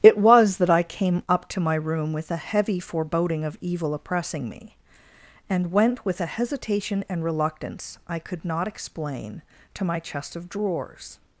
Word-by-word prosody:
It 215 -1 +12
was 220 -2 +9
that 180 -1 +3
I 170 0 +7
came 175 +1 -1
up 180 0 +2
to 190 - -4
my 160 -2 +2
room 155 0 -2
with 155 +2 -5
a 170 - -1
heavy 205 +4 0
foreboding 165 -1 -1
of 150 - -5
evil 175 -4 -2
oppressing 150 -4 -3
me, - - -16 0.7
and 180 -2 0
went 225 +4 +3
with 185 -2 -1
a 175 - 0
hesitation 205 - -2
and 175 -4 -3
reluctance 155 -1 -3
I 170 -1 -4
could 165 0 -8
not 170 +1 -2
explain 145 - -8 0.3
to 195 - -3
my 170 -1 -1
chest 150 -2 -8
of 170 +1 -9
drawers. 200 -2 -5
175 Hz, 175 wpm, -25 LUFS, 160-195 Hz, 0.7 s, It